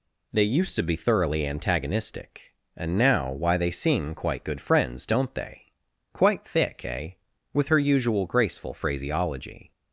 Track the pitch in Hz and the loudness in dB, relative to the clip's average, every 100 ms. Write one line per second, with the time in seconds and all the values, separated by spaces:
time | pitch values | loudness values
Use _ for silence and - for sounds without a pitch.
0 | _ _ _ 107 104 135 185 - 85 82 | _ _ _ 0 2 2 2 0 0 0
1 | - 107 78 78 73 73 - 85 67 104 | 2 2 2 0 -2 -2 0 0 0 -2
2 | - - - - - _ _ - 82 92 | -2 -6 -14 -20 -20 _ _ -8 -2 2
3 | 131 104 65 69 85 87 87 - 165 123 | 2 2 -2 -2 0 2 2 0 2 0
4 | 73 78 80 67 - 73 - 160 73 62 | -2 -4 -4 -2 -4 -6 2 2 2 -6
5 | - 117 131 - - - _ _ _ _ | -2 0 0 -4 -8 -12 _ _ _ _
6 | _ - 196 196 - 165 127 - - 62 | _ 2 2 2 -2 0 0 -4 -6 -6
7 | 78 - _ _ _ - 139 156 143 139 | -8 -12 _ _ _ -2 2 2 4 2
8 | 120 104 92 123 104 - 65 62 76 71 | 2 0 2 2 2 -2 -6 -4 -2 -2
9 | 69 78 90 67 - - - _ _ | -2 0 0 -4 -8 -16 -20 _ _